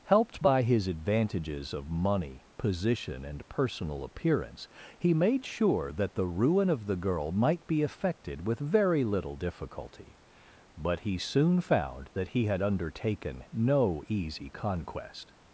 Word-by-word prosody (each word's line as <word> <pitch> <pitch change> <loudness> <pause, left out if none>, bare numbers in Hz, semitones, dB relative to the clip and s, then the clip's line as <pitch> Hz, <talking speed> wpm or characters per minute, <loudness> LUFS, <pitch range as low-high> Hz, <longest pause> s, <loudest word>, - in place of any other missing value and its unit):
Helped 215 +4 +4
by 130 -2 +6
his 115 -5 +3
advantages 85 -5 -1
of 70 +2 -7
money, 85 -5 -1
position, 100 - -1
and 70 0 -11
personal 70 -2 -3
appearance, - - -2 0.3
he 175 -1 +4
made 220 +12 +3
sure 190 - +1
that 95 +5 -2
the 95 - 0
ruin 140 - +3
of 125 -11 0
the 100 -2 0
girl 85 -4 -2
might 150 - +2
be 155 -2 +1
effected 145 - -4
with 115 +4 -1
very 165 - +3
little 90 -10 -2
difficulty; 90 +5 -9 0.6
but 85 +2 -2
he 100 -5 -2
soon 160 - +3
found 70 - 0
that 95 -2 -3
he 120 -3 +1
had 100 -3 0
undertaken 100 +1 -3
no 115 - +3
easy 80 -9 -4
conquest. 90 0 -7
100 Hz, 145 wpm, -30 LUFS, -, 0.6 s, by